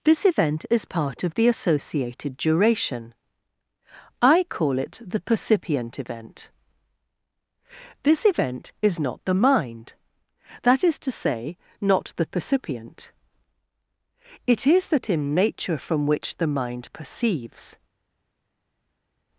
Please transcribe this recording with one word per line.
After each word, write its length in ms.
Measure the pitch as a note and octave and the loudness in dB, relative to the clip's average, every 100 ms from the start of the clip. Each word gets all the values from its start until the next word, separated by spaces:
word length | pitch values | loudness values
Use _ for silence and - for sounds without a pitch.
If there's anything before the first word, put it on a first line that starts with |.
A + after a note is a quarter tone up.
This 220 | - D#4+ | 2 4
event 400 | F#4+ - D3+ D#3 - | 4 2 0 0 0
is 180 | A3+ - | -2 0
part 340 | F3 C#3+ - | -2 -2 -2
of 120 | F3 | -4
the 120 | - A3+ | 2 2
associated 880 | A#3 - D3 - D3+ A#2+ A#2 C#3 | 2 0 0 0 -4 -4 -6 -8
duration. 760 | C3 D#3+ D#3+ G#3+ A3 - A#2+ A2+ _ _ _ _ _ _ _ _ - - _ | -2 0 2 2 2 -2 -6 -10 _ _ _ _ _ _ _ _ -20 -20 _
I 240 | B3 E4+ F4+ | 4 6 2
call 300 | - D3+ C3 | 0 0 0
it 200 | C3+ - | -4 -10
the 200 | G3+ G3 | -6 -6
'percipient 800 | - A3+ - G#3 - C#3 A#2 - | 0 -2 2 0 2 -2 -2 -8
event.' 500 | B2 A#2 A2 - - _ _ _ _ _ _ _ _ _ _ _ _ - - - | -8 -10 -12 -16 -16 _ _ _ _ _ _ _ _ _ _ _ _ -20 -20 -2
This 200 | C#4 D#4 | 2 4
event 480 | G#3+ F#3 C3+ B2+ - _ | 2 2 -2 -4 -12 _
is 160 | G#3+ E3+ | -2 0
not 260 | C#3 - | -4 -4
the 80 | - | -2
mind, 600 | F#3 B3+ B3+ B2+ A2+ A2+ _ _ _ _ _ _ - | 2 4 2 -2 -10 -18 _ _ _ _ _ _ -2
that 220 | A#3+ C4 | 2 4
is 160 | F4+ - | 2 0
to 120 | - | -6
say, 460 | - E3 A#2 B2 F3 _ _ | -2 -2 -2 -6 -10 _ _
not 320 | G3 F#3+ - | 0 2 0
the 120 | - E3 | -4 -2
percipient. 840 | F3+ - C4+ - A#2+ A#2 - - _ _ _ _ _ _ _ _ _ _ _ - - | -2 -2 -4 -2 -8 -10 -16 -20 _ _ _ _ _ _ _ _ _ _ _ -20 -8
It 220 | - A3 C4+ | 0 2 4
is 220 | F4+ - | 2 2
that 200 | D4 - | -2 0
in 240 | D#3+ C#3+ | -2 0
nature 460 | D#3 G#3+ - - D3+ | 0 0 -2 -6 -6
from 260 | - D#3 | -2 0
which 320 | D3 D3 - - | 2 0 -2 -4
the 100 | D#3 | -2
mind 460 | C#3+ B2 B2 A#2+ | -2 -4 -6 -12
perceives. 880 | - D3 - A#3 D#3 A#2 - - - _ _ _ _ _ _ _ _ _ _ _ _ _ _ _ | -14 -12 -4 -2 -2 -6 -14 -16 -18 _ _ _ _ _ _ _ _ _ _ _ _ _ _ _